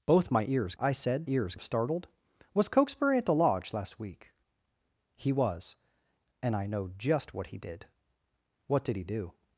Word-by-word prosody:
Both 175 Hz, +4 st, +6 dB
my 110 Hz, -2 st, +4 dB
ears," 130 Hz, -9 st, 0 dB
I 135 Hz, +2 st, +3 dB
said, 135 Hz, +2 st, -1 dB
ears 130 Hz, -9 st, 0 dB
of -, -, -12 dB
startled, 140 Hz, +10 st, -1 dB, 0.4 s
"was 205 Hz, 0 st, +4 dB
Cokesbury 275 Hz, +1 st, +4 dB
at 245 Hz, -, +1 dB
the 170 Hz, -, +4 dB
Lodge 150 Hz, -, +3 dB
last 105 Hz, +1 st, -6 dB
week?" 100 Hz, -6 st, -12 dB, 0.8 s
"He 135 Hz, -, -1 dB
was 115 Hz, -11 st, -1 dB, 0.7 s
and 120 Hz, -3 st, 0 dB
I 100 Hz, -1 st, -3 dB
know 100 Hz, -3 st, -4 dB
just 140 Hz, +6 st, 0 dB
what -, -, -6 dB
he -, -, -12 dB
did." -, -, -12 dB, 0.8 s
"What 140 Hz, 0 st, +2 dB
did 120 Hz, -5 st, -2 dB
he 95 Hz, -, -7 dB
do?" 100 Hz, -2 st, -5 dB
125 Hz, 175 wpm, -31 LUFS, 105-160 Hz, 0.8 s, Both